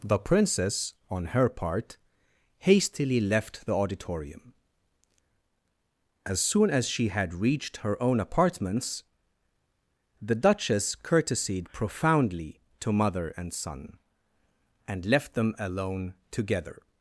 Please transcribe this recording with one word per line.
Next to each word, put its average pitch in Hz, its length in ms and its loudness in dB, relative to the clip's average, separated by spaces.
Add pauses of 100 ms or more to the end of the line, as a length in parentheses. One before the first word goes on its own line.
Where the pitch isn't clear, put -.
The 104 140 2
princess, - 760 0 (160)
on 90 180 -4
her 123 200 2
part, 90 500 -4 (600)
hastily 147 600 4
left 107 460 0
the 110 80 -2
auditorium. 90 800 -4 (1700)
As 95 160 -2
soon 208 280 4
as 135 180 2
she 117 200 0
had 95 260 -2
reached 117 440 0
her - 260 -4
own 123 180 2
apartments 120 840 0 (1200)
the 107 140 -2
duchess 123 640 2
courtesied 110 760 -2
profoundly 107 880 0 (220)
to 113 100 -2
mother 92 460 0
and 87 160 -8
son, - 460 -10 (880)
and 92 160 -4
left 135 300 2
them 110 240 0
alone 95 560 -4 (160)
together. 98 500 -4 (200)